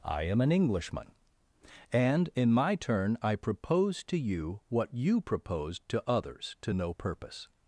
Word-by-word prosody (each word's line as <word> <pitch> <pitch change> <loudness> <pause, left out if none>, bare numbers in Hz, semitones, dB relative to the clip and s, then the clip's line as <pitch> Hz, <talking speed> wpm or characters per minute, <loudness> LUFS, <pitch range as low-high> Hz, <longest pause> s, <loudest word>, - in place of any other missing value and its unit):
I 75 +1 -3
am 100 +9 +2
an 135 +4 +4
Englishman, 115 - +1 0.8
and, 130 +9 +4
in 125 -2 +4
my 130 - +4
turn, 110 - 0
I 105 -2 +1
propose 170 - 0
to 180 - -1
you 95 - -4
what 115 -1 -1
you 190 - +2
proposed 80 - -5
to - - -1
others - - -2
to - - -3
no 85 -2 -2
purpose. - - -8
115 Hz, 155 wpm, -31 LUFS, -, 0.8 s, an